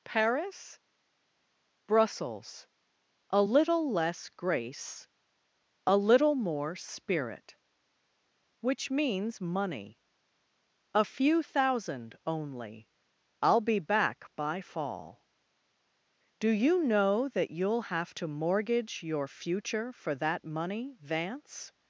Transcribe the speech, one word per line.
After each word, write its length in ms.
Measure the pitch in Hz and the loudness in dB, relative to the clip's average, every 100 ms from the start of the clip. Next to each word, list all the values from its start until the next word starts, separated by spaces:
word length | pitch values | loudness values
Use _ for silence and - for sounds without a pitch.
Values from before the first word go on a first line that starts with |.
"Paris?" 760 | - 226 220 254 381 - - - _ _ _ _ _ _ _ _ _ _ | -2 2 2 2 -4 -10 -20 -20 _ _ _ _ _ _ _ _ _ _
"Brussels. 800 | - 220 220 - 143 107 - - - _ _ _ _ _ _ | 2 4 4 0 -6 -6 -12 -18 -20 _ _ _ _ _ _
A 140 | 202 | 2
little 500 | 202 254 320 339 302 | 6 4 4 2 0
less 380 | 196 160 175 - | 0 0 -2 -14
grace; 800 | - 180 151 117 139 - - - _ _ _ _ _ _ _ - | -6 -2 -2 -2 -10 -14 -14 -20 _ _ _ _ _ _ _ 2
a 120 | 202 | 4
little 360 | 202 254 294 | 6 6 6
more 400 | 285 196 147 147 | 2 0 -2 -4
spirit." 800 | 180 - - - 170 120 92 - _ _ _ _ _ _ _ _ _ _ _ | -6 -12 -14 -2 -2 0 -8 -16 _ _ _ _ _ _ _ _ _ _ _
"Which 280 | 240 269 - | -2 -2 -2
means 520 | 269 294 190 214 - | -2 0 0 -4 -6
money." 580 | 170 185 196 131 101 - _ _ _ _ _ _ _ _ _ | -4 -2 -2 -6 -10 -20 _ _ _ _ _ _ _ _ _
"A 100 | 208 | 0
few 380 | 208 - 269 330 | 0 2 2 4
thousand 760 | - 285 262 247 180 131 113 - - | 0 0 2 0 -4 -8 -10 -8 -4
only. 640 | 160 147 127 110 110 - _ _ _ _ _ | -4 -4 -8 -10 -14 -20 _ _ _ _ _
I'll 180 | 151 214 | 4 4
be 180 | 220 208 | 4 0
back 560 | 151 208 151 - - - | 2 0 0 -4 -14 -6
by 260 | 147 180 | -4 -6
fall." 640 | - 170 139 92 80 - _ _ _ _ _ _ _ _ _ _ _ _ | -6 -6 -6 -6 -12 -20 _ _ _ _ _ _ _ _ _ _ _ _
"Do 120 | 220 | 0
you 340 | 214 262 370 | 2 4 4
know 420 | 294 208 196 208 269 | 4 4 4 2 0
that 240 | 190 160 | -2 -2
you'll 400 | 160 190 233 214 | -2 0 -2 -2
have 240 | 170 170 - | -4 -4 -6
to 120 | 165 | -6
mortgage 720 | 147 160 196 220 240 220 - | -2 0 0 0 -2 -2 -10
your 240 | 165 156 135 | -4 -4 -4
future 680 | - 175 190 - 214 240 | -6 -4 -4 -2 -6 -6
for 220 | - - | -6 -6
that 300 | 139 156 170 | -2 -2 -2
money, 540 | 160 156 175 214 262 240 | -6 -6 -4 -6 -8 -14
Vance?" 720 | 143 160 175 269 _ - - _ | -6 -4 -4 -8 _ -18 -18 _